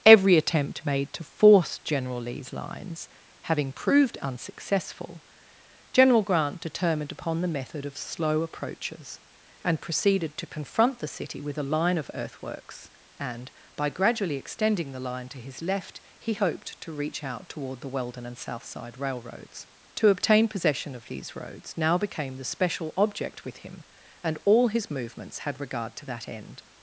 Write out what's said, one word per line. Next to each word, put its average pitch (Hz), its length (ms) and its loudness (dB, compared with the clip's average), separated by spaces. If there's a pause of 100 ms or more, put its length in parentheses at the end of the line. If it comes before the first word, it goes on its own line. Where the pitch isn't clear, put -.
Every 196 300 10
attempt 151 500 0
made 139 280 -2
to - 100 -10
force 208 540 8
General 127 440 -4
Lee's 120 320 -8
lines - 540 -8 (360)
having 139 300 0
proved 277 460 2
unsuccessful, - 1040 -6 (680)
General 254 300 6
Grant 160 360 0
determined 156 520 -2
upon 165 300 -4
the 180 60 0
method 147 400 -6
of 139 100 -10
slow 156 460 -2
approaches, - 760 -10 (440)
and 170 180 0
proceeded 175 560 0
to - 100 -8
confront 226 520 0
the - 80 -6
city - 340 -10
with 143 160 -6
a 147 60 -4
line 160 340 0
of 147 160 -6
earthworks, - 760 -10 (280)
and, 127 320 -8 (260)
by 147 120 0
gradually 190 460 0
extending 175 560 -2
the 131 100 -8
line 127 280 -6
to 127 120 -12
his 131 220 -10
left, 185 380 -4 (180)
he 226 160 -2
hoped - 460 -2
to 165 120 -10
reach 147 300 -6
out 131 260 -8
toward 131 320 -6
the 139 80 -8
Weldon 123 380 -4
and 123 100 -10
Southside 120 640 -10
Railroads. 131 680 -8 (300)
To 214 120 6
obtain 214 400 6
possession 147 480 0
of 113 100 -16
these - 300 -8
roads - 400 -12
now 160 200 2
became 147 400 -4
the 131 80 -10
special - 520 -2
object - 480 -2
with 127 140 -10
him, - 260 -16 (380)
and 160 220 -2
all 233 220 6
his 214 240 -2
movements 117 480 -8
had 131 220 -6
regard 120 360 -6
to 139 100 -14
that 120 200 -8
end. 113 360 -12 (200)